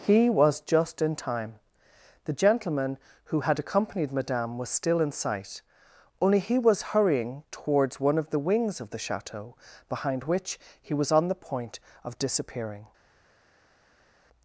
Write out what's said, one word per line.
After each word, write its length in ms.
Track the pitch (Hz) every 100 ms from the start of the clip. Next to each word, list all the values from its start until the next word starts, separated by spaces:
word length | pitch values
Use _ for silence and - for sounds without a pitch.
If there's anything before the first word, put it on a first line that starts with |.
He 260 | - 214 240
was 300 | 180 147 135
just 420 | - 160 165 -
in 120 | 156
time; 440 | 156 - 120 110 110 _ _ _ _ - _
the 80 | -
gentleman 640 | 139 196 233 180 143 135 135 _ _
who 160 | - 156
had 180 | 143 147
accompanied 520 | - 196 214 196 143
Madame 460 | 135 131 123 117 120
was 100 | 123
still 320 | - 165 170
in 120 | 151
sight; 500 | - 135 101 101 - _ _ _ _ _ _
only 200 | 190 202
he 180 | 175 254
was 320 | 226 208 -
hurrying 540 | 214 202 135 117 139 _
towards 480 | - - 143 135 -
one 180 | 139 156
of 140 | 147
the 80 | 151
wings 420 | 147 220 226 175
of 80 | 107
the 80 | 113
chateau, 580 | - 98 - 107 113 - - - _
behind 340 | 127 143 131
which 340 | 135 185 - - - -
he 140 | -
was 160 | 147 147
on 160 | 156 175
the 100 | 185
point 420 | - 127 117 - _ -
of 140 | - 120
disappearing. 680 | 135 - 135 127 110 104 107 _ _ _ _ _ _ _ _ _ _ _ _ _ _ _